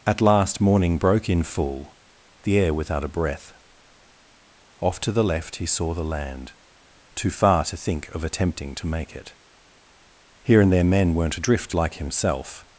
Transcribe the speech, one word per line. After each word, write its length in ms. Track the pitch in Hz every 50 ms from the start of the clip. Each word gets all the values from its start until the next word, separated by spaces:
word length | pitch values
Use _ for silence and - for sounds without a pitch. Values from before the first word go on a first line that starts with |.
| _
At 120 | 113 104 -
last 400 | 110 104 104 101 98 - - -
morning 380 | 101 98 101 101 92 85 85
broke 320 | 78 - 92 101 110 - -
in 140 | 92 85 80
full, 520 | - - - 76 69 69 67 71 - - _ _ _ _ _ _ _ _ _
the 160 | - 104 98
air 160 | 101 95 82 76
without 300 | 78 78 - 80 73 71
a 40 |
breath. 460 | 73 73 82 80 76 69 - - - - - _ _ _ _ _ _ _ _ _ _ _ _ _ _ _ _ _ _ _ _ _ _ _ _
Off 200 | 85 90 - -
to 100 | - 113
the 120 | 101 113 110
left 340 | 95 80 80 80 - -
he 100 | - 85
saw 260 | 80 - - 85 80 82
the 100 | 87 82
land, 500 | 80 80 76 71 67 67 67 65 64 - _ _ _ _ _ _ _ _ _ _ _ -
too 160 | - - 98
far 340 | - - 107 101 92 82 73
to 120 | - -
think 320 | 80 - - 87 76 - -
of 140 | - 80 78
attempting 500 | 80 - - 92 90 82 - 80 69 67
to 120 | - -
make 280 | 82 80 82 78 - -
it. 200 | 69 - - - _ _ _ _ _ _ _ _ _ _ _ _ _ _ _ _ _ _ _ _ _
Here 180 | _ - 117 107
and 140 | 101 95 92
there 100 | 90 87
men 300 | 90 92 98 95 87 80
weren't 240 | 82 82 80 -
adrift 380 | - 82 - 123 - - - -
like 220 | 85 82 78 -
himself. 720 | - 78 69 - - - 95 69 67 65 - - - - _ _